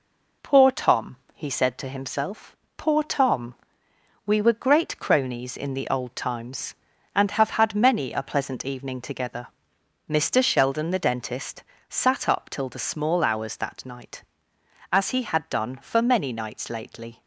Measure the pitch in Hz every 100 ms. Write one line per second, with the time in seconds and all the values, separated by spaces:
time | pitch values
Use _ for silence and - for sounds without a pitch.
0 | _ _ _ _ - 277 262 262 - 120
1 | 120 131 _ _ 147 - 127 - 131 135
2 | 135 - 147 214 - _ _ - - 302
3 | 302 - 262 131 120 - _ _ _ _
4 | _ _ - 214 208 226 262 302 - -
5 | - 156 131 120 123 - 139 135 - 135
6 | 127 - 127 120 120 127 - - _ _
7 | _ - 202 - 220 - 220 208 247 220
8 | 131 - - 143 - 127 139 135 135 127
9 | - 135 123 123 123 _ _ _ _ _
10 | - 151 - 247 254 151 135 135 160 185
11 | 143 123 - 131 - - _ _ _ -
12 | 254 262 - - - - 131 131 - 151
13 | 151 175 131 110 110 - 110 - 127 123
14 | - - _ _ _ _ _ _ - 190
15 | - 254 233 160 - 123 110 131 - 226
16 | 240 240 143 113 110 - - 117 113 -
17 | 117 117